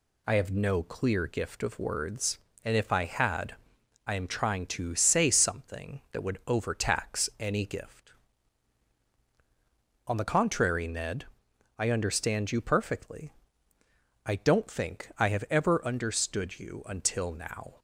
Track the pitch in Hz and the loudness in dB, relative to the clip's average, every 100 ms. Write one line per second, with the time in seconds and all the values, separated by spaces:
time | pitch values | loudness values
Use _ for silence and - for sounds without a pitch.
0 | _ _ - 107 95 95 101 92 82 - | _ _ 0 2 2 0 2 0 -2 -2
1 | 127 101 82 - 85 - 113 - - 76 | 2 2 0 -4 -6 -4 -6 -4 -4 -2
2 | 78 104 - - _ - 113 113 - 92 | -4 -2 -4 -4 _ -10 0 0 2 0
3 | 98 - 120 85 95 - _ _ _ _ | 0 0 0 0 -6 -12 _ _ _ _
4 | - 98 90 - 113 98 87 - 87 85 | -4 -4 -2 0 0 0 -4 -4 -4 2
5 | - 165 160 - - - - - - 139 | 4 4 4 6 4 0 -12 -14 -12 -14
6 | _ 107 95 98 - 120 - - - 87 | _ -6 -4 -6 -2 0 0 -4 0 0
7 | - - - - 107 101 101 87 - - | -2 -4 -4 -2 -2 -2 -2 -6 -8 -20
8 | - _ _ _ _ _ _ _ _ _ | -20 _ _ _ _ _ _ _ _ _
9 | _ _ _ _ _ _ _ _ _ _ | _ _ _ _ _ _ _ _ _ _
10 | - 113 107 175 226 - 95 85 82 82 | -4 -2 2 2 2 4 2 2 -2 -4
11 | 82 127 - - _ _ _ - 113 117 | -4 -6 -8 -20 _ _ _ -2 0 2
12 | 104 - 117 107 101 117 - 175 - - | 2 0 0 0 0 -2 2 2 2 -6
13 | - - 151 _ _ _ _ _ _ _ | -6 -14 -14 _ _ _ _ _ _ _
14 | _ _ - 104 147 156 - - 87 87 | _ _ -4 2 6 4 2 -6 -6 -6
15 | - - 107 101 - 156 175 170 123 123 | -14 0 2 2 2 2 4 2 0 -2
16 | 117 - - 104 92 - - 95 - 95 | -2 -2 -2 -2 -4 -8 -12 -12 -8 -4
17 | - - 87 78 80 - - - | -2 -2 -4 -6 -10 -10 -12 -18